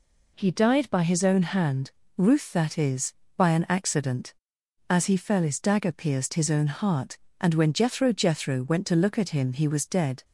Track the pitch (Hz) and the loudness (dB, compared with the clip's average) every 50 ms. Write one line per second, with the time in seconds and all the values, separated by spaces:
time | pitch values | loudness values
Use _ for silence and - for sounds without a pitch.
0 | _ _ _ _ _ _ _ - 202 190 165 - 220 226 262 285 269 - - 180 | _ _ _ _ _ _ _ -2 -2 -2 2 2 2 4 4 2 0 0 0 0
1 | 170 165 185 170 190 190 190 196 175 160 190 190 175 147 131 135 135 - _ _ | 2 2 0 2 2 2 4 2 2 0 0 0 0 0 0 -2 -4 -8 _ _
2 | _ _ _ - 180 214 277 302 - - - 180 156 156 - 165 151 139 131 131 | _ _ _ 2 4 4 4 2 0 -2 -2 -2 -2 0 0 -2 0 0 0 -2
3 | - - _ _ - _ _ - 190 170 160 165 170 - 180 185 - - - 156 | -6 -8 _ _ -20 _ _ 2 2 4 4 2 0 0 -2 -4 -2 -2 -2 -2
4 | 135 135 123 127 - - _ _ _ _ _ _ _ _ _ _ _ _ 185 175 | -2 -2 -4 -4 -8 -12 _ _ _ _ _ _ _ _ _ _ _ _ 0 0
5 | - - 196 180 - - 214 190 170 151 135 - - 208 202 208 - 180 151 - | 2 2 0 0 0 -2 0 0 0 -2 -2 -2 0 0 0 0 0 -4 -6 -4
6 | - 151 135 131 131 - - 170 156 151 156 147 151 147 143 - 214 202 170 135 | -4 -2 -2 -2 -4 -4 -2 -2 -2 0 0 0 0 0 -2 -2 -2 0 0 -2
7 | 123 - - _ - - _ _ - 170 160 156 160 156 143 - 220 247 - - | -2 -6 -12 _ -20 -20 _ _ -2 0 2 2 2 2 2 2 0 0 0 0
8 | 269 254 214 - - 175 156 - - 147 135 127 127 139 160 175 196 - 185 165 | 0 0 0 2 0 0 0 0 -4 -4 -4 -4 -2 -2 -2 -2 0 0 2 2
9 | 175 208 - 240 196 - - 143 131 127 123 135 156 147 151 147 - - - 185 | 2 2 0 -2 -4 -2 -2 -2 -2 -2 -2 -2 -2 0 0 -2 -4 -2 -2 -2
10 | 165 135 127 - _ _ | 0 -2 -4 -8 _ _